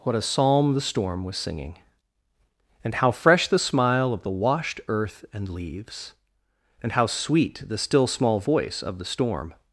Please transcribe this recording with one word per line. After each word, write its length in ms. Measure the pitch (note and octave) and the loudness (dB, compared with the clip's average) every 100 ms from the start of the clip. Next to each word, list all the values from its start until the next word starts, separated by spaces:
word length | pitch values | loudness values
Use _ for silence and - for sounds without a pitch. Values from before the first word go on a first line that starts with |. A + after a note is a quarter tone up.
What 120 | C3 | 0
a 60 | A2+ | 0
psalm 520 | - - C3+ C#3+ D3 | 0 2 4 6 4
the 80 | C#3 | 2
storm 420 | - B2+ F#2+ F2+ | 0 -2 -2 -4
was 140 | F#2 - | -6 -6
singing, 400 | - D#2+ C#2+ E2 _ _ _ _ _ _ _ _ _ _ | -6 -6 -10 -12 _ _ _ _ _ _ _ _ _ _
and 120 | A#2 | -6
how 160 | A2 B2+ | 2 2
fresh 360 | - E3 F3 - | 4 4 6 4
the 120 | - | 0
smile 540 | - C3+ B2 B2+ C3 | 2 2 2 2 0
of 100 | G#2+ | -2
the 80 | G2+ | -4
washed 500 | F#2+ A2+ D#3 D3+ - - | 0 2 0 -2 -8 -4
earth 360 | G#2+ G#2+ - - | -2 -2 -8 -14
and 160 | G2+ F#2+ | -8 -8
leaves, 680 | F2 E2+ F2 A2 - - _ _ _ _ _ _ _ | -6 -8 -10 -12 -14 -14 _ _ _ _ _ _ _
and 120 | A#2 | -2
how 120 | A#2+ | 0
sweet 580 | A2+ - - D#3+ G#2+ - - | 0 -2 0 2 2 -4 -8
the 100 | A2 | -8
still 300 | - C#3+ C3 | 2 2 2
small 320 | - B2 G#2+ | 2 2 2
voice 420 | G2+ D3+ A2+ - | 2 0 -2 -8
of 160 | - F#2 | -10 -8
the 60 | |
storm! 500 | F2+ - B2 E2 D#2 - _ | -8 -4 -2 -2 -8 -14 _